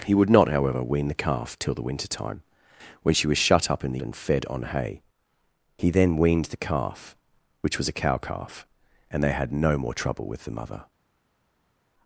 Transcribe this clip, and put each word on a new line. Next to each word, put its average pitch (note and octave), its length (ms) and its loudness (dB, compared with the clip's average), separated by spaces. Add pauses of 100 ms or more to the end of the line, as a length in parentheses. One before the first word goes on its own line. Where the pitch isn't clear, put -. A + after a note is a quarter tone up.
He G2+ 80 2
would G2 160 6
not, G#2+ 200 8
however, C2+ 340 0
wean C#2+ 240 0
the D2 60 -2
calf B1 460 -4
till C#2 140 -4
the C2+ 100 -6
winter C2+ 240 -6
time, G#1 340 -8 (600)
when D#2+ 120 4
she - 120 0
was D2 100 2
shut - 320 4
up C#2 140 -2
in C2+ 100 -4
the B1+ 80 -4
and A1+ 140 -8
fed - 320 -2
on B1+ 160 -6
hay. A1+ 380 -6 (760)
He F2 140 2
then F2+ 260 4
weaned E2 280 4
the - 120 -12
calf, - 580 -6 (460)
which - 160 -2
was C#2 120 -4
a D2 40 -8
cow C2+ 240 0
calf, - 480 -10 (460)
and D2+ 120 0
they C#2+ 100 2
had C2+ 180 -4
no D2+ 260 2
more B1 160 -4
trouble - 340 -6
with A1 180 -10
the - 60 -10
mother. A1 340 -10 (1200)